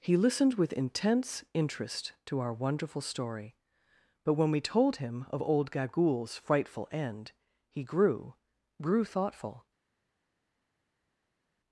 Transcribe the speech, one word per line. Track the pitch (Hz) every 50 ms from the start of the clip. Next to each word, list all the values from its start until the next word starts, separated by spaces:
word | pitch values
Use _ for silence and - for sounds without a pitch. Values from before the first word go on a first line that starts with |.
| -
He | - 175
listened | 175 202 254 - - 285 269 247
with | 202 170 147 -
intense | - 131 127 _ - - 208 233 247 262 - - - - _ _
interest | 165 156 143 - - 117 117 - - - - - _ _
to | - 147 135
our | 123 120
wonderful | 117 110 127 135 147 147 165 151 - 147
story; | 139 - - - 127 117 113 107 104 117 _ _ _ _ _ _ _ _ _ _ _ _ _ _ _
but | 160 151
when | 151 160 156
we | 151 151
told | - - - 220 262 277 262
him | - 143 117 117 123 131 -
of | - 143
old | - - 156 147 143 135
Gagool's | - 143 131 123 - 165 175 165 135 117 117 113 -
frightful | - - - 151 143 - - - 120 101 -
end | - 156 151 123 104 107 110 - _ _ _ _ _ _ _ _
he | _ 147 131
grew | 127 143 170 208 185 120 - - 127 - _ _ _ _ _ _ _ _ -
grew | 147 156 196 233 220
thoughtful. | - - 190 190 202 - - - 107 104 120 _ _ _ _ _ _ _ _ _ _ _ _ _ _ _ _ _ _ _ _ _ _ _ _ _ _ _ _ _ _ _ _ _ _ _ _ _ _ _ _ _ _